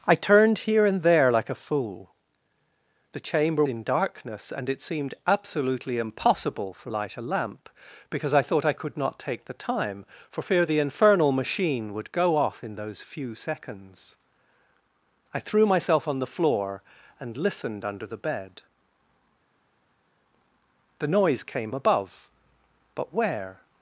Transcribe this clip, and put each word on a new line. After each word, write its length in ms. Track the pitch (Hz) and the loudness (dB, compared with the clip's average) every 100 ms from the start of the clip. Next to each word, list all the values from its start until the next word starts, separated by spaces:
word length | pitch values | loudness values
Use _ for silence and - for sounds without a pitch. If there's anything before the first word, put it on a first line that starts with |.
| - | 4
I 80 | |
turned 440 | 165 - 208 220 214 | 2 6 8 8 2
here 260 | - 214 | 2 2
and 180 | 208 190 | 4 4
there 280 | 160 165 131 | 4 6 6
like 180 | 117 110 | 4 0
a 60 | |
fool. 540 | 131 - 147 113 95 95 _ _ _ _ _ _ _ _ _ _ | -10 -4 -4 -4 -8 -16 _ _ _ _ _ _ _ _ _ _
The 60 | 143 | -14
chamber 440 | - 156 156 151 147 | -2 0 2 2 0
in 160 | 117 | 0
darkness 680 | 110 139 190 - 123 104 - - | -2 -2 -2 -6 -12 -12 -10 -6
and 120 | 127 | -4
it 140 | 135 | -4
seemed 320 | - 160 143 - - | -4 -4 -6 -4 0
absolutely 720 | 202 - 160 131 127 - 120 | 0 0 -4 -2 -2 -4 -4
impossible 760 | 110 - 233 208 156 - 98 | -4 0 2 2 -2 -4 -8
for 180 | - 127 | -10 -8
light 300 | 110 104 - | -6 -6 -8
a 40 | |
lamp 480 | 120 185 110 120 - _ - - _ | -6 -4 -4 -8 -20 _ -20 -20 _
because 240 | 139 147 | -6 2
I 100 | 143 | 2
thought 220 | 131 160 | 4 2
I 80 | 151 | 2
could 240 | - 156 147 | -2 -8 -4
not 220 | 135 - | -6 -6
take 260 | - 117 | -8 -8
the 80 | - | -10
time 520 | - - 247 113 98 95 - - | -10 -6 -4 -4 -6 -14 -20 -12
for 120 | - | -10
fear 240 | - 185 | 0 0
the 140 | 165 151 | 2 2
infernal 540 | 147 - 214 196 147 | 0 4 6 6 4
machine 600 | 131 127 - 175 127 107 | 2 -2 -2 -2 -2 -4
would 200 | 104 107 | -8 -6
go 240 | 170 180 156 | 0 0 2
off 280 | 123 - | 0 -4
in 120 | 117 104 | -12 -10
those 260 | 107 101 | -10 -10
few 320 | - - 127 | -14 -10 -10
seconds. 800 | 110 - 147 - 101 95 92 - _ _ _ _ _ _ _ _ _ _ _ _ | -8 -8 -8 -10 -16 -18 -18 -18 _ _ _ _ _ _ _ _ _ _ _ _
I 60 | 143 | -10
threw 260 | - 214 214 | 0 2 4
myself 420 | 185 - 156 - | 4 2 0 0
on 120 | 135 | -4
the 60 | 127 | -4
floor 580 | - 160 113 98 98 _ - - _ | 0 2 2 -2 -8 _ -20 -20 _
and 160 | 123 113 | -12 -4
listened 480 | 190 - 123 104 | -4 -4 -8 -6
under 220 | 104 101 104 | -8 -8 -12
the 120 | 110 | -8
bed. 440 | 156 123 95 95 _ _ _ _ _ _ _ _ _ _ _ _ _ _ _ _ _ _ _ _ _ _ _ _ | -6 -8 -10 -20 _ _ _ _ _ _ _ _ _ _ _ _ _ _ _ _ _ _ _ _ _ _ _ _
The 80 | 147 | 0
noise 360 | 190 185 123 | 2 4 2
came 260 | - 135 110 | -4 -8 -6
above. 500 | 135 220 143 95 - _ _ _ _ _ _ _ - | -2 2 2 -2 -14 _ _ _ _ _ _ _ -10
But 180 | - | -6
where? 460 | 180 214 117 95 95 _ _ | -2 -2 -4 -8 -14 _ _